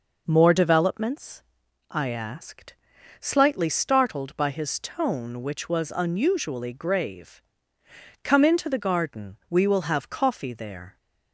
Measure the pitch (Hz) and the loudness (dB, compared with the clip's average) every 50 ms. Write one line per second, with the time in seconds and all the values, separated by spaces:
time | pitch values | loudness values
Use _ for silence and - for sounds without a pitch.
0 | _ _ _ _ _ - 156 160 165 170 170 185 180 156 165 160 165 185 - - | _ _ _ _ _ 2 6 6 8 8 8 6 4 4 4 4 4 2 -2 -2
1 | 220 233 277 - - - - - _ _ _ _ _ _ _ _ _ _ - 156 | -4 -4 -4 -6 -12 -20 -20 -20 _ _ _ _ _ _ _ _ _ _ -6 -4
2 | 143 127 120 117 113 107 123 165 - - - - - - - _ _ _ _ _ | -4 -2 -4 -6 -6 -8 -10 -12 -14 -18 -20 -20 -20 -20 -20 _ _ _ _ _
3 | - - - _ - - - 277 277 294 277 202 170 160 - - - - 269 262 | -20 -20 -20 _ -12 -2 4 4 4 4 4 0 -2 -2 -2 -4 -2 2 2 2
4 | 262 226 - 143 135 135 - - 147 143 135 160 151 139 - - - - - - | 2 2 -2 -6 -8 -8 -4 -2 -2 -2 -2 -4 -6 -6 -6 -8 -10 -10 -4 -2
5 | 330 254 165 127 117 120 120 123 123 139 147 - - - 170 165 160 - - - | -2 -2 -2 -2 -4 -6 -8 -6 -6 -6 -6 -8 -4 -4 -2 -2 -2 -4 -4 -2
6 | 180 170 170 190 247 349 392 330 - 165 131 123 120 123 123 135 - 170 196 190 | -2 -2 0 0 0 0 0 0 -4 -6 -6 -6 -6 -8 -10 -8 -4 -2 -2 -2
7 | 151 104 95 87 85 - - _ _ _ _ _ _ _ _ _ _ _ - - | -2 -4 -8 -14 -18 -20 -20 _ _ _ _ _ _ _ _ _ _ _ -20 -20
8 | - - _ _ _ - 269 277 277 311 339 339 - 302 269 233 - 196 180 175 | -20 -20 _ _ _ 2 4 6 6 6 4 2 0 -2 -4 -2 -2 -2 0 0
9 | 165 151 _ 110 104 98 98 _ _ _ 170 180 196 202 202 190 156 151 160 143 | -2 -2 _ -10 -12 -12 -14 _ _ _ 2 2 4 4 2 0 0 0 -2 -2
10 | - _ - - 269 262 233 - - 127 120 110 113 107 95 90 90 95 _ _ | -2 _ -4 0 0 0 0 -2 -10 -10 -8 -8 -10 -10 -10 -12 -14 -16 _ _
11 | _ _ _ _ _ _ | _ _ _ _ _ _